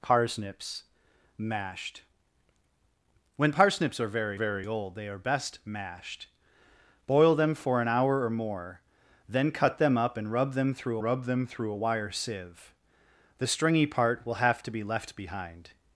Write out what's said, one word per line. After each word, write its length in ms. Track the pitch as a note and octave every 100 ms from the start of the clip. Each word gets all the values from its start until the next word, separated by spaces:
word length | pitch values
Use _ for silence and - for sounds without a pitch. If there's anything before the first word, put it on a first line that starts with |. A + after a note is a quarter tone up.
PARSNIPS, 840 | - A#2+ A#2 - G2+ - - - _ _ _ _ _ -
MASHED. 640 | A2 G#2+ G2 F2+ - - _ _ _ _ _ _ _ _ _ _ _ _ _
When 180 | - D3+
parsnips 460 | D#3 G3 - D#3 -
are 100 | A2+
very 320 | A2+ G#2+
very 340 | G2 G#2+ G2+ G2
old 300 | A2 G2 G2
they 100 | G#2
are 120 | G2+
best 400 | B2 C#3 - - G#2+
mashed. 640 | G#2 F#2+ F2+ - - - _ _ _ _ _ _ _ -
Boil 300 | C#3 D#3+ D3+
them 180 | D#3
for 280 | D3+ C#3 B2
an 60 | A#2
hour 340 | A#2+ C3+ C3+
or 60 | A#2+
more, 500 | A2+ A2 G2 F2 G2+ _ _ _ _ -
then 240 | A#2+ D3
cut 260 | - C3+ -
them 200 | D3+ B2
up 180 | A#2+ A2+
and 160 | G#2+
rub 220 | A#2 C#3
them 200 | C3 C3+
through 240 | C3 B2+ A2+
rub 240 | A2 C3
them 220 | B2 B2+ B2
through 260 | - A2
a 60 | G#2
wire 340 | A2+ A2+ G#2
sieve. 640 | - - G2+ F2 E2+ - _ _ _ _ _ _ _
The 100 | B2+
stringy 380 | - D#3+ D#3+
part 400 | D3 - A#2 A#2+
will 160 | - A2+
have 220 | A#2+ A#2+
to 80 | -
be 120 | A2
left 320 | G#2 A2 -
behind. 580 | - F2+ G2 F2 E2+ E2 _ _